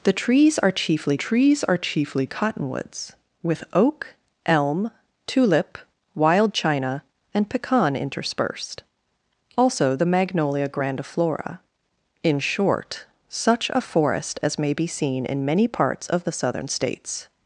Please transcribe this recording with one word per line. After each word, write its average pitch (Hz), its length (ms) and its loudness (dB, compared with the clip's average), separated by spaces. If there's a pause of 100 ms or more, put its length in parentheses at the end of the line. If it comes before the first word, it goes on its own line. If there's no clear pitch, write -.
The 190 100 4
trees 285 460 4
are 190 120 4
chiefly 151 460 0
trees 269 480 2
are 185 120 2
chiefly 143 480 -2
cottonwoods, - 880 -6 (280)
with 170 220 -2 (100)
oak, 247 420 2 (300)
elm, 160 460 0 (340)
tulip, 185 520 2 (360)
wild 180 400 4
China, 139 500 -2 (300)
and 202 160 0
pecan 214 460 0
interspersed; - 880 -6 (760)
also 170 380 2
the 147 100 0
magnolia 170 640 0
grandiflora; 139 920 -4 (640)
in 147 180 2
short, - 640 -2 (240)
such - 420 0
a 254 100 0
forest - 600 -2
as - 160 -2
may 147 140 0
be 160 140 -2
seen 131 380 -4
in 139 200 -4
many 175 220 2
parts - 420 -2
of 175 160 -2
the 165 80 -4
Southern 127 340 -4
States. - 640 -6 (160)